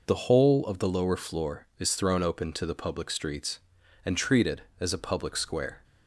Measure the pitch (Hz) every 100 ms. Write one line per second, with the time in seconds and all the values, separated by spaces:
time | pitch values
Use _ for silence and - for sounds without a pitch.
0 | - 95 - 127 139 139 - 95 98 90
1 | 90 90 - 85 76 71 _ _ - -
2 | 95 92 87 - 82 78 82 82 92 80
3 | 78 - 76 71 - - _ _ _ -
4 | - 90 - 127 87 - - _ 90 87
5 | - 87 73 - - 78 67 - _ _